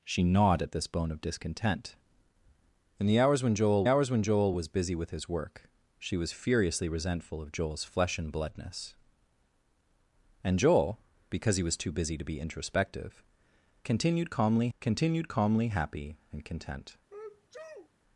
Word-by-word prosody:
She 95 - 0
gnawed 90 -1 +5
at - - -4
this - - -3
bone 85 -2 -3
of 75 0 -10
discontent, - - -4 1.0
in 100 - +1
the 110 +3 +5
hours 140 +1 +5
when 120 -4 +2
Joel 105 0 +4
hours 135 +1 +5
when 115 -4 +2
Joel 100 -3 +3
was 85 -3 -3
busy 90 +1 -2
with 85 +1 -6
his 80 +1 -8
work. 85 -3 -7 0.3
She - - -4
was 85 -4 -3
furiously 95 -8 +1
resentful 80 -1 -5
of 75 0 -14
Joel's 80 -3 -4
flesh 90 0 -1
and 80 -3 -6
bloodness... 80 -1 -8 1.5
And 90 0 +2
Joel, - - +4 0.3
because 105 -4 +1
he 95 - 0
was 85 0 0
too - - -4
busy 80 -3 -3
to - - -9
be 80 -2 -7
introspective, 80 0 -4 0.6
continued 170 +8 +1
calmly 115 +2 +3
continued 165 +8 0
calmly 110 +2 +2
happy 75 -6 -5 0.2
and 75 0 -11
content. 75 -4 -11
90 Hz, 150 wpm, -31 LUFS, 80-110 Hz, 1.5 s, gnawed